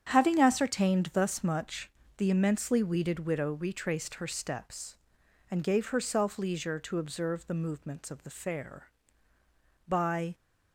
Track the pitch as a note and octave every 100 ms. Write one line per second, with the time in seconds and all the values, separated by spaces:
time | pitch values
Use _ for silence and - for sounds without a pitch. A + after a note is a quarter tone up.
0 | - C4 C4 E4 C4 - C#4 - F#3+ F#3
1 | F3 F#3+ F#3+ - F3+ D#3+ - - - _
2 | - - G3 F#3+ G3 G#3+ - A#3+ G3 E3+
3 | E3+ E3 D#3+ D#3 D3 D3+ F3 F#3+ F#3 D#3+
4 | - - E3 - - B2+ - - - -
5 | _ _ _ _ _ F3+ E3+ G#3 A3 B3+
6 | - A3 G#3 - F#3+ F3 E3 D#3 - F3
7 | D#3+ - E3 E3+ - E3+ D#3+ D3+ D#3 C#3+
8 | - C#3+ D3 - F#3+ D#3+ - - - _
9 | _ _ _ _ _ _ _ _ - F3+
10 | E3+ E3+ E3+ F3 _ _ _